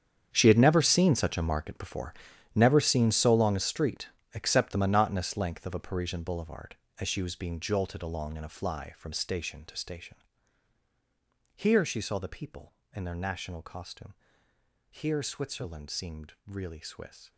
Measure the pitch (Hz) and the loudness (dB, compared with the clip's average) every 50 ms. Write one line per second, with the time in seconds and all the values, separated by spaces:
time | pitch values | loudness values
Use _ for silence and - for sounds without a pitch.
0 | _ _ _ _ _ _ - - - 113 104 110 123 147 151 170 143 - - - | _ _ _ _ _ _ -2 6 8 8 8 10 8 8 8 6 4 4 4 6
1 | 180 185 139 - - 85 - 92 82 82 78 78 - - - _ - - - - | 6 4 4 4 2 -2 0 -2 -2 0 -2 -2 -4 -8 -12 _ -14 -10 -8 -8
2 | 62 - - - - - - _ _ _ _ 107 113 123 143 151 - - - 131 | -8 -8 -12 -16 -20 -20 -20 _ _ _ _ 6 6 8 8 6 4 4 2 4
3 | 117 113 107 - - 123 117 113 110 107 101 95 - - - - 156 123 - - | 4 4 2 4 4 6 6 6 4 2 2 0 -2 -4 -2 -2 -2 -2 -2 -6
4 | - - _ _ _ _ - 104 - - - 127 120 - - 98 98 95 101 104 | -16 -18 _ _ _ _ -12 -8 -4 2 2 2 2 2 -2 0 0 4 4 4
5 | 107 - 98 92 90 - - 104 98 87 82 - - 92 90 85 - - 95 90 | 4 4 0 -4 -4 -4 -4 -4 -4 -4 -4 -8 -10 -8 -8 -8 -8 -6 -6 -4
6 | 90 85 - 85 82 90 87 85 80 78 71 - - - - _ _ _ _ - | -4 -4 -6 -6 -6 -6 -6 -6 -6 -8 -12 -14 -14 -18 -20 _ _ _ _ -8
7 | - - - 101 92 87 - _ 90 87 85 82 - - 104 98 95 - - - | -6 -4 -4 -4 -4 -4 -6 _ -6 -6 -6 -6 -4 -2 0 0 -2 -2 -6 -8
8 | 85 82 82 80 76 76 80 78 76 76 - - 98 90 82 73 69 - - _ | -8 -6 -6 -6 -6 -6 -8 -8 -10 -12 -10 -6 -4 -4 -4 -4 -10 -14 -16 _
9 | - 80 76 - - - 95 87 78 - - 76 76 - - - - - 90 85 | -14 -10 -8 -8 -6 -4 -6 -6 -6 -8 -12 -14 -18 -14 -12 -12 -10 -10 -12 -14
10 | - - - _ _ _ _ _ _ _ _ _ _ _ _ _ _ _ _ _ | -14 -18 -20 _ _ _ _ _ _ _ _ _ _ _ _ _ _ _ _ _
11 | _ _ _ _ _ _ _ _ _ _ _ - - 208 226 214 165 - - 113 | _ _ _ _ _ _ _ _ _ _ _ -2 2 4 4 4 2 0 -4 -6
12 | - - 107 95 92 - - - 151 - - 67 - - _ _ _ _ _ 104 | -4 -4 -4 -4 -6 -8 -10 -12 -14 -14 -14 -18 -18 -18 _ _ _ _ _ -8
13 | 92 87 85 85 92 95 92 - - - 90 82 - - - 90 87 - - - | -6 -6 -6 -6 -6 -6 -6 -6 -10 -10 -12 -12 -12 -12 -14 -14 -14 -14 -16 -18
14 | - 98 - _ _ _ _ _ _ _ _ _ _ _ _ _ _ _ _ - | -18 -20 -20 _ _ _ _ _ _ _ _ _ _ _ _ _ _ _ _ -6
15 | - 156 156 147 135 - - - 139 - - - - 85 82 78 76 71 - - | -4 -2 -2 -2 -4 -6 -6 -8 -8 -8 -8 -10 -10 -10 -10 -12 -10 -10 -10 -8
16 | 98 85 78 78 76 - - _ _ - 98 98 95 85 80 78 - - - - | -8 -8 -10 -10 -12 -14 -18 _ _ -10 -8 -8 -8 -8 -10 -12 -14 -16 -14 -14
17 | - - - - - - _ | -16 -16 -16 -20 -20 -20 _